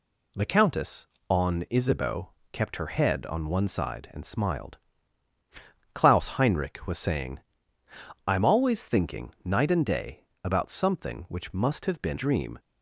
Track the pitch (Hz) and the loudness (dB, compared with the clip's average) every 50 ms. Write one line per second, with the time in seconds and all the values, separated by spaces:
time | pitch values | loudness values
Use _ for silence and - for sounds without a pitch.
0 | _ _ _ _ _ _ _ 98 104 - - 196 214 170 - 85 69 - - - | _ _ _ _ _ _ _ -4 -2 2 4 4 4 6 4 0 -4 -4 -6 -8
1 | - _ _ _ _ _ 95 90 90 90 87 85 - _ - 127 123 127 - - | -12 _ _ _ _ _ 2 4 4 2 2 0 -2 _ 0 0 2 2 0 0
2 | 67 60 - 90 - - _ _ _ _ - - 113 - - - 80 73 - - | 0 -2 -2 -6 -8 -10 _ _ _ _ -4 -4 -4 -4 -4 -6 -6 -4 -2 0
3 | 156 110 73 71 60 - 78 82 78 78 82 95 101 98 - - 76 62 55 57 | 2 2 0 -2 -4 -6 -4 -4 -2 0 0 0 0 0 0 -2 -2 -4 -6 -10
4 | - - - - - - - 110 107 95 78 58 50 - - _ _ _ _ _ | -12 -12 -12 -10 -8 -6 -4 -2 -2 -2 -2 -4 -6 -12 -16 _ _ _ _ _
5 | _ _ _ _ _ _ _ _ _ _ _ - - - _ _ _ _ _ - | _ _ _ _ _ _ _ _ _ _ _ -20 -20 -20 _ _ _ _ _ 6
6 | - 147 120 90 - - - - 135 120 92 76 69 69 _ - - - 85 - | 6 8 8 6 4 0 0 2 4 4 4 2 -2 -4 _ -10 -6 -6 -4 -2
7 | - - 80 73 65 64 67 - _ _ _ _ _ _ _ _ _ _ - - | 0 0 0 -2 -2 -6 -10 -14 _ _ _ _ _ _ _ _ _ _ -20 -20
8 | - - - _ _ - 95 95 101 127 190 247 269 254 233 - - - - 101 | -18 -20 -20 _ _ -2 0 2 4 4 4 4 2 0 0 -2 -2 0 2 2
9 | 85 - - 53 62 - - _ _ 90 92 107 143 151 180 175 143 - 85 60 | 2 0 -4 -10 -10 -12 -16 _ _ -2 0 0 2 2 2 0 2 0 0 -2
10 | 53 - - - _ _ _ _ - 92 95 87 - - - - - 190 190 - | -4 -8 -14 -16 _ _ _ _ -4 0 0 0 0 0 -2 0 0 0 0 -2
11 | - 64 58 - 87 - - - - - - 92 110 139 147 - - 196 180 - | -6 -8 -8 -8 -10 -8 -8 -8 -8 -6 -4 0 0 0 0 -2 -4 -6 -4 -2
12 | - 80 71 - - 143 139 92 65 - - - _ _ _ _ | -4 -4 -4 -2 0 0 0 0 -2 -4 -10 -14 _ _ _ _